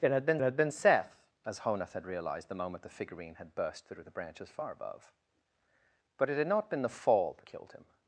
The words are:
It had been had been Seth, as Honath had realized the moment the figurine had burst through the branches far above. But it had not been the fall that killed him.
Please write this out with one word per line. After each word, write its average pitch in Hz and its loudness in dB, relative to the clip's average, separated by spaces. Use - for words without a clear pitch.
It 139 4
had 135 2
been 160 4
had 131 2
been 151 2
Seth, 147 4
as 107 -8
Honath 98 -2
had 90 -6
realized 82 -6
the 95 -8
moment 90 -6
the - -14
figurine 85 -10
had 82 -12
burst - -4
through 85 -12
the 85 -18
branches 87 -10
far 147 -8
above. - -12
But 135 2
it 143 0
had 151 0
not 208 0
been 143 0
the 120 0
fall 98 2
that - -20
killed - -14
him. - -20